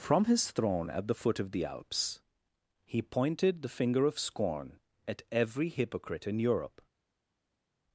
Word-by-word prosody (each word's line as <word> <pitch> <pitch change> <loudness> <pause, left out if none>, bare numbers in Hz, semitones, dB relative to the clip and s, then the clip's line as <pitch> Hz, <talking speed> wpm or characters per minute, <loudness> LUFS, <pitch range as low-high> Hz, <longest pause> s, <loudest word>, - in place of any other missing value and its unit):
From 195 - +5
his 235 +1 +5
throne 95 -8 0
at 95 +4 -4
the 120 - +2
foot 115 -1 +1
of 95 -2 -6
the - - -1
Alps - - -2 0.6
he 115 -1 -2
pointed 160 +6 +1
the 125 - -7
finger 130 +2 +3
of 150 +1 +2
scorn 75 -10 -2 0.3
at - - -5
every 120 +7 +1
hypocrite 135 -8 -4
in 105 +2 -2
Europe. 120 +1 0
120 Hz, 150 wpm, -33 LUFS, 105-150 Hz, 0.6 s, From